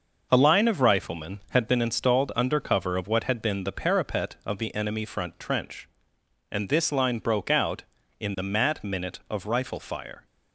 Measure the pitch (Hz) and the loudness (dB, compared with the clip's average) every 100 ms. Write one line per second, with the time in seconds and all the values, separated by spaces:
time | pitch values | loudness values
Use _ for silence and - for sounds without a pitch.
0 | _ _ _ 131 143 180 233 170 123 98 | _ _ _ 6 6 6 2 4 4 4
1 | - 85 80 101 - 127 113 123 117 - | 0 -8 -8 -10 0 0 2 0 2 0
2 | 131 127 139 - 127 147 - 101 92 92 | 2 2 2 0 0 0 2 0 2 -2
3 | 95 113 - 120 107 98 95 - 170 196 | 2 0 0 -2 0 -2 -4 -4 0 0
4 | - 107 90 - - 104 113 104 107 110 | 0 -4 -4 -8 -8 -4 -4 -4 -4 -4
5 | 107 - 90 - - 110 - - - _ | -4 -4 -6 -8 -4 -4 -4 -14 -18 _
6 | _ _ _ _ _ 101 98 151 - 139 | _ _ _ _ _ -6 0 0 0 0
7 | 127 117 117 107 - 147 90 92 - _ | 0 0 0 -2 0 0 0 -4 -12 _
8 | _ _ 104 92 98 107 131 156 104 95 | _ _ -6 -4 -2 0 0 -2 -4 -4
9 | 90 - _ 104 98 120 131 85 - 71 | -6 -10 _ -6 -2 -2 -2 -8 -8 -8
10 | 60 - _ _ _ | -8 -16 _ _ _